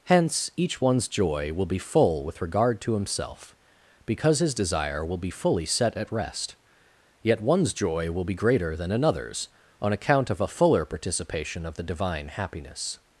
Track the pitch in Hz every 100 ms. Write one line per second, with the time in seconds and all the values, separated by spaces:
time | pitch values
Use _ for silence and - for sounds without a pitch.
0 | - 180 160 - - - 175 - 131 127
1 | - - 90 73 73 82 90 92 - 160
2 | 110 78 71 - 85 98 120 117 - 107
3 | 98 - 64 - - _ _ _ _ _
4 | - 110 151 147 165 120 92 85 73 71
5 | 80 90 92 - 175 104 80 - 113 107
6 | 107 113 82 - - - _ _ _ _
7 | _ _ 110 107 110 180 165 - 98 80
8 | 82 85 90 90 107 131 82 80 85 110
9 | 151 82 57 - - _ _ _ 104 104
10 | - 139 123 101 - - 170 107 78 87
11 | 98 - - 85 78 90 82 - 90 85
12 | 95 80 73 - 95 80 69 - - -
13 | _ _